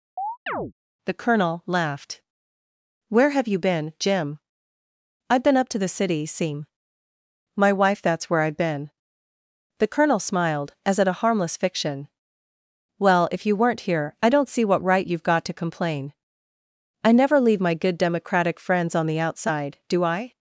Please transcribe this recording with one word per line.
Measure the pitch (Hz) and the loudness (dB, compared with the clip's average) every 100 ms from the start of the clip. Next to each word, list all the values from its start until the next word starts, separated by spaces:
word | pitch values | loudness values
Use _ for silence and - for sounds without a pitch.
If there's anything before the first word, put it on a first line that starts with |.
| _ - 807 960 - 960 - _ _ _ - | _ -10 -10 -10 -10 -8 -10 _ _ _ -12
The | |
Colonel | 185 - 226 170 170 | -6 0 0 0 -4
laughed. | - 180 160 143 - - _ _ _ _ _ _ _ _ _ | -4 -2 -2 -6 -14 -20 _ _ _ _ _ _ _ _ _
"Where | 214 285 | 2 2
have | 277 233 | 2 -2
you | 196 | 0
been, | 185 170 156 _ | 0 -2 -4 _
Jim?" | 196 196 147 147 _ _ _ _ _ _ _ _ _ | -2 -2 -4 -8 _ _ _ _ _ _ _ _ _
"I've | 247 | 2
been | 285 262 | 4 2
up | 254 | 0
to | 214 | -2
the | 190 | -4
city, | - 196 156 156 | -2 -2 -2 -4
seem' | - 165 147 151 _ _ _ _ _ _ _ _ - | -4 -4 -4 -12 _ _ _ _ _ _ _ _ 0
my | 202 | 2
wife | 196 196 208 | 4 2 2
that's | 180 165 - | 0 -2 0
where | 165 | 0
I've | 156 151 | 0 0
been." | 165 147 151 _ _ _ _ _ _ _ _ _ | -2 -2 -8 _ _ _ _ _ _ _ _ _
The | 214 | -2
Colonel | - 302 220 | 2 2 2
smiled, | - 185 170 147 143 _ | 0 -2 0 -2 -6 _
as | - 196 | -2 2
at | 190 | 0
a | 180 | 2
harmless | 226 226 170 - | 0 0 -2 -2
fiction. | 180 - 156 139 139 _ _ _ _ _ _ _ _ _ | -4 -4 -6 -6 -12 _ _ _ _ _ _ _ _ _
"Well, | 196 180 175 | 4 4 2
if | 180 214 | -2 -2
you | 202 | 2
weren't | 240 220 - | 0 0 -2
here, | 165 147 _ | -2 -2 _
I | 226 | 2
don't | 285 269 | 2 2
see | - | 0
what | 214 175 | 2 2
right | 180 190 180 | 2 0 0
you've | 170 | -4
got | - 165 | 0 0
to | - | -2
complain. | 170 170 - 170 147 139 _ _ _ _ _ _ _ _ _ | -6 -8 -4 -4 -4 -8 _ _ _ _ _ _ _ _ _
I | 220 | 4
never | 240 277 294 | 4 6 4
leave | 233 208 | 4 2
my | 180 | 0
good | 165 190 170 | 0 -2 0
Democratic | 175 170 - 185 170 - | -2 -2 -2 0 0 -4
friends | - 180 170 | -2 -2 0
on | 170 160 | -2 -2
the | 156 | -2
outside, | 165 - 165 151 143 - _ | -4 -4 -4 -4 -6 -12 _
do | 175 | -2
I?" | 175 170 247 _ _ | 0 -2 -8 _ _